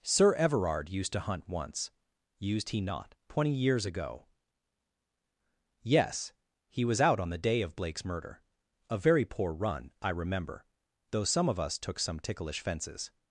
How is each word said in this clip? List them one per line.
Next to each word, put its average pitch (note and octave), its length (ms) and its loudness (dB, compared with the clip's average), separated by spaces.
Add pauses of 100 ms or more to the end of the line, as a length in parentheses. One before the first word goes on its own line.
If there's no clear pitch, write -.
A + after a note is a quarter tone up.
Sir G3 300 6
Everard F2+ 560 2
used F#2+ 240 -2
to G#2 60 -2
hunt F#2 280 -4
once, - 440 -6 (480)
used G2+ 300 -2
he A2 120 0
not?'' F#2 340 -6 (140)
Twenty D3+ 240 0
years B2+ 320 2
ago. E2 400 -6 (1600)
Yes, - 500 2 (340)
he - 160 -2
was A#2 160 2
out C#3 200 6
on F2 100 -2
the E2+ 80 -4
day A2+ 240 2
of E2+ 140 -4
Blake's E2 280 -6
murder. F2 380 -8 (480)
A A2+ 80 -2
very D3+ 280 4
poor F2+ 280 -2
run, D#2 480 -4
I G2+ 80 0
remember, F2 560 -2 (460)
though G#2+ 120 0
some E3+ 240 2
of G2+ 120 0
us D2+ 180 -2
took - 220 -6
some D#2+ 200 -4
ticklish - 400 -6
fences. - 520 -6 (200)